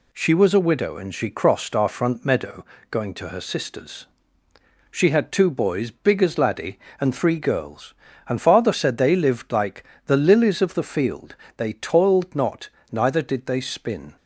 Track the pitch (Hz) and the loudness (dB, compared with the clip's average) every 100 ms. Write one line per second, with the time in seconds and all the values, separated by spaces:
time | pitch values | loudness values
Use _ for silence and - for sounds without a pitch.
0 | _ - - 165 196 196 170 147 85 78 | _ -6 0 4 4 4 2 0 -2 -6
1 | 95 - 113 - 170 107 - 113 104 - | -10 -6 -8 2 2 2 -2 -2 -2 0
2 | 123 120 135 127 - - - - _ 117 | -4 -2 0 -2 -2 -14 -20 -20 _ -6
3 | 104 87 87 90 - 165 - - 80 - | -6 -8 -10 -10 -8 -8 -8 -14 -16 -20
4 | - _ _ _ _ _ _ _ _ - | -20 _ _ _ _ _ _ _ _ 0
5 | 175 151 - - 185 135 101 90 117 - | 2 2 -2 2 2 2 -2 -2 -6 0
6 | 202 202 180 - 123 - - - - - | 0 2 0 2 0 0 -10 -12 -20 -2
7 | 139 123 170 165 139 95 73 73 - _ | -2 0 0 0 -2 -2 -6 -16 -20 _
8 | - - - 120 165 208 233 - 143 120 | -20 -20 -8 0 4 4 4 0 -2 2
9 | 131 185 147 120 - 110 104 - - - | 2 4 2 -2 -2 -2 -2 -8 -20 -20
10 | - 139 151 220 233 175 185 - - - | 0 2 6 6 4 2 -2 -2 -4 -2
11 | 123 73 - - - - 113 - - 165 | -2 -4 -14 -20 -20 -8 -8 -6 0 2
12 | 196 190 180 143 120 - - _ _ 110 | 4 2 0 -2 -2 -4 -20 _ _ -2
13 | 123 156 - 131 131 131 131 - - 90 | 0 0 -2 -6 -2 -4 -4 -10 -8 -8
14 | 71 - | -12 -20